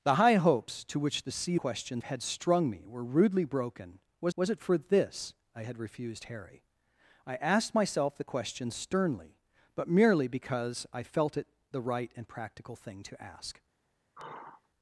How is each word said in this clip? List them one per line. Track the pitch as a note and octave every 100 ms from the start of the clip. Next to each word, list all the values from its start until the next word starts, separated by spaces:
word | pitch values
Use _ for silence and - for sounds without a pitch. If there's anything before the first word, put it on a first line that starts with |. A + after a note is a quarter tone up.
The | -
high | C3+ A#3
hopes | G#3+ E3 B2 - -
to | - D3+
which | D3 -
the | -
sea | - -
question | F3 C3+ A2 - B2
had | - C3
strung | - - F3 F3 D3+
me | F#2
were | F#2 A#2+
rudely | A#2+ C#3+ G#3 F#3+
broken, | D3+ C3+ A#2+ - F2+ F2+ _ _
was | E3+
was | F3 F#3
it | A3
for | - F3
this | - G3 A#2+ - - _ _
I | A#2
had | A2+ A#2
refused | A2+ - A#2+ A2
Harry? | - A2+ E2+ C#2+ _ _ _ _ _ _ -
I | B2+
asked | D3+ G#3 -
myself | A3+ G3 - C#3+ -
the |
question | - C3 G#2+ - A#2+
sternly, | - - F#3 F#3 G#2 D#2 _ _ _ _
but | - D3
merely | F3 A3+ F3 B2+
because | B2+ - B2+ A#2+ A#2+ -
I | B2
felt | A#2+ E3+ D3+ D3
it | - _ _
the | C#3
right | A#2 A#2+ B2 -
and | A2
practical | - A2 - A#2
thing | A2+ - G2
to | G2 -
ask. | G#2 E2+ - - _ _ _ _ _ - - - - - _ _